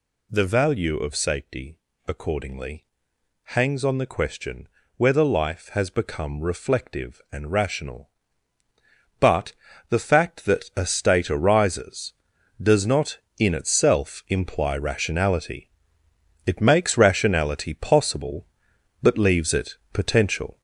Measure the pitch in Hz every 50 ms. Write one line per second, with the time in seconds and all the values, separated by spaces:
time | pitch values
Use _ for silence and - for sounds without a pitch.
0 | _ _ _ _ _ _ 107 104 98 90 104 123 139 156 147 104 85 80 76 -
1 | - 73 - - - - 76 69 - _ - 65 65 71 80 _ _ _ _ _
2 | _ - 78 _ - 90 78 71 67 67 65 65 65 67 73 71 _ _ _ _
3 | _ _ _ _ _ _ _ _ _ - - 120 127 139 143 131 127 131 131 131
4 | 127 - - - 82 71 - - - 65 62 62 - _ _ _ _ _ _ _
5 | 117 131 135 151 156 143 110 80 78 76 80 - - - - 104 98 87 _ 95
6 | 87 - - - 80 73 71 73 78 87 85 - - - 131 117 - - - 69
7 | 64 62 - _ _ _ - 71 73 76 90 104 104 90 - - 80 67 60 62
8 | - _ _ _ _ _ _ _ _ _ _ _ _ _ _ _ _ _ _ _
9 | _ _ _ _ - 120 85 90 - - - _ _ - - - _ _ - 113
10 | - - 147 151 170 170 _ - - 101 92 - - - _ - 92 - - -
11 | - 104 92 90 87 - 78 73 82 98 104 107 107 95 - - - - - -
12 | - - _ _ _ _ _ _ _ _ _ - 92 107 107 101 98 107 131 147
13 | 151 - - _ _ _ _ - 113 98 82 76 - - - - - 151 104 71
14 | 71 - - - _ _ 95 95 90 - - - 76 71 69 69 73 71 67 -
15 | - - 78 85 95 101 92 80 - - 60 - _ _ _ _ _ _ _ _
16 | _ _ _ _ _ _ _ _ _ - 90 - 104 127 147 175 180 - - 123
17 | 110 98 92 - - 107 90 80 76 73 73 - - 78 76 _ - - 151 151
18 | - - - 73 69 73 71 - - _ _ _ _ _ _ _ _ _ _ _
19 | - 127 - 110 104 98 92 85 78 - - 69 - - - _ _ _ _ -
20 | 98 - - 117 107 - - - - - _ _